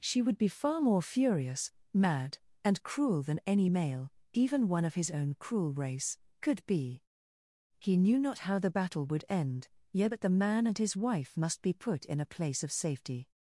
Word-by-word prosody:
She 250 - +2
would 240 -4 +1
be 215 - +5
far 290 - -1
more 210 - +5
furious, 160 - +1 0.2
mad, 160 -9 +2 0.2
and 200 -3 +3
cruel 260 - 0
than 150 +3 -2
any 195 -2 +4
male, 145 -7 0 0.2
even 255 -2 +3
one 170 -1 +2
of 165 - -2
his 175 -1 0
own 145 -2 -2
cruel 185 -11 -2
race, 135 -1 -3 0.2
could 295 -3 0
be. 130 -10 -2 0.8
He 195 -3 +2
knew 205 +7 +6
not 275 0 0
how 195 +1 0
the 195 -1 +1
battle 180 -6 -2
would 155 +2 -2
end; 135 -10 -2 0.2
yet 205 +3 +2
but 235 -2 -5
the 200 - 0
man 205 +5 +4
and 220 -2 +1
his 210 -3 0
wife 195 - -2
must 165 -1 -1
be 185 - +2
put 185 - -4
in 145 0 -3
a 150 - -2
place 145 -5 -3
of 155 -2 -5
safety. 130 -6 -3
185 Hz, 195 wpm, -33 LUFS, 145-215 Hz, 0.8 s, knew